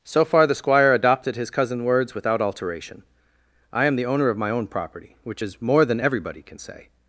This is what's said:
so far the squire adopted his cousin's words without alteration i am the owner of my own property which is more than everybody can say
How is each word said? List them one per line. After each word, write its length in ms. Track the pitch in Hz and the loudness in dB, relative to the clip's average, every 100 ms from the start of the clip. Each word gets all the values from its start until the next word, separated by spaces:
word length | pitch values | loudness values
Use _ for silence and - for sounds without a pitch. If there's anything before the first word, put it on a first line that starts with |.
so 220 | - 156 | 0 0
far 220 | 160 165 156 | 4 4 4
the 80 | |
squire 380 | 139 - 139 139 | 2 2 4 6
adopted 420 | 123 123 127 135 | 4 4 2 -2
his 160 | 117 117 | -6 -6
cousin's 320 | - 123 123 | -4 -2 -2
words 320 | 120 127 123 | 0 0 0
without 260 | 104 110 113 | -4 -2 0
alteration 600 | 101 95 90 85 - - _ _ _ _ _ _ _ | -2 -2 -8 -8 -12 -18 _ _ _ _ _ _ _
i 140 | 117 | -2
am 100 | 143 | 0
the 100 | 127 | 0
owner 240 | 123 139 135 | -2 0 0
of 80 | 104 | 0
my 120 | 107 | -4
own 180 | 120 107 | -4 -4
property 480 | 98 82 - - _ | -6 -8 -14 -20 _
which 200 | 117 107 | -14 -8
is 200 | 104 - | -8 -6
more 240 | 117 147 | 0 2
than 160 | 143 117 | 2 0
everybody 440 | 139 123 85 78 | -2 -4 -6 -12
can 160 | - - | -18 -18
say 320 | - - - _ | -18 -18 -20 _